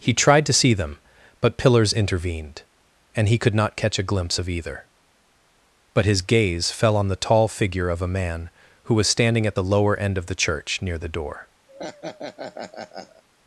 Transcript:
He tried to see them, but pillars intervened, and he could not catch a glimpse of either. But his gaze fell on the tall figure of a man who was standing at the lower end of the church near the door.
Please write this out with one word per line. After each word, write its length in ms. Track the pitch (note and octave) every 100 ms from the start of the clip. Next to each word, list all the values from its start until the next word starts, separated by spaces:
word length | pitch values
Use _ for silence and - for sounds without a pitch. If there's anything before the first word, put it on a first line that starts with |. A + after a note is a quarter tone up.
He 140 | -
tried 320 | A#2 - D3 D3
to 60 |
see 200 | C3 C3+
them, 240 | G2+ D2+ D2 _ _ - _
but 180 | A#2 -
pillars 340 | C3+ A#2+ G#2
intervened, 680 | A#2 G2+ F#2 F2 D#2+ D#2 - _ _ _ _ _
and 160 | - G#2
he 80 | A2+
could 160 | -
not 220 | G#2+ G#2+
catch 240 | - G#2+ -
a 100 | F#2+
glimpse 300 | G2+ F2 -
of 100 | F2+
either. 400 | F2 D#2 C#2 - _ _ _ _ _ _ _ _ _ _
But 140 | - G2+
his 160 | G2
gaze 500 | F2+ A2+ G2+ E2+ -
fell 240 | - A2+ G#2+
on 140 | G2
the 80 | F#2
tall 320 | - A2 A2
figure 400 | - G#2 F2+ F2+
of 120 | E2+
a 140 | F2+ F#2+
man 340 | F2+ E2+ E2+ _ _ _
who 100 | -
was 140 | A2 G2+
standing 380 | - A#2+ A#2 G#2+
at 120 |
the 80 | G2+
lower 340 | F#2 G2+ G#2 G2+
end 220 | G2+ F#2+
of 80 | F2+
the 80 |
church 480 | F#2+ - D2+ - -
near 160 | F#2 E2
the 100 | E2+
door. 400 | E2+ D2 - - _ _ - D#3 - D#3+ - C#3 - B2+ G2+ G#2 G#2+ G#2+ F#2 - _ _ _